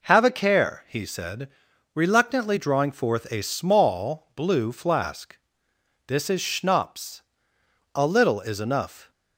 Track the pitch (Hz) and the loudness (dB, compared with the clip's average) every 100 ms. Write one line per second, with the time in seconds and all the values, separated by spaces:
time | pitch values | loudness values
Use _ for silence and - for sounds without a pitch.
0 | - 196 247 247 202 196 95 - _ 113 | 6 6 6 2 2 2 2 -4 _ -10
1 | 92 - 87 107 135 _ _ _ _ 151 | -8 -8 -8 -10 -14 _ _ _ _ -2
2 | 170 226 240 262 214 202 147 139 143 - | 2 2 2 -4 -2 -4 0 0 0 -2
3 | 120 113 - 110 95 - 175 208 143 90 | -2 -2 -4 -6 -6 -6 2 4 4 0
4 | 107 156 _ - 170 160 113 - 170 151 | -6 -8 _ -6 0 0 -2 -4 -2 -2
5 | 101 73 - - _ _ _ _ _ _ | -2 -8 -20 -20 _ _ _ _ _ _
6 | - 139 - 185 - - 185 175 - - | -4 -4 -2 -4 -4 -4 0 0 -2 -12
7 | - - _ _ _ _ _ _ _ 143 | -16 -16 _ _ _ _ _ _ _ -2
8 | 147 214 226 104 110 101 107 135 90 - | 0 4 2 2 -4 -6 -2 -2 -4 -12
9 | - _ _ | -20 _ _